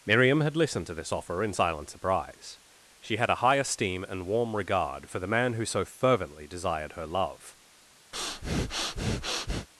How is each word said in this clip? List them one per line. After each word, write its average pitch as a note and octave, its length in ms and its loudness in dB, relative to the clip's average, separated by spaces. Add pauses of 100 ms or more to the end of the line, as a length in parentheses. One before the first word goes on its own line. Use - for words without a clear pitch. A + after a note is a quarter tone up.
Miriam B2+ 380 6
had D3 160 0
listened A2+ 300 0
to F2 80 -8
this D#2+ 160 -6
offer F2 320 -2
in G#2 100 -2
silent E2 380 0
surprise. - 720 -4 (400)
She G#2+ 160 -4
had A#2 120 0
a F2+ 140 2
high C3 140 6
esteem G2 480 0
and F#2 220 -6
warm A2+ 280 0
regard E2+ 540 0
for G#2+ 100 -6
the F#2 80 -4
man A#2 280 2
who A2+ 100 -2
so G2 200 0
fervently E2 640 0
desired E2 460 -4
her D#2+ 140 -8
love. D#2+ 520 -2 (2250)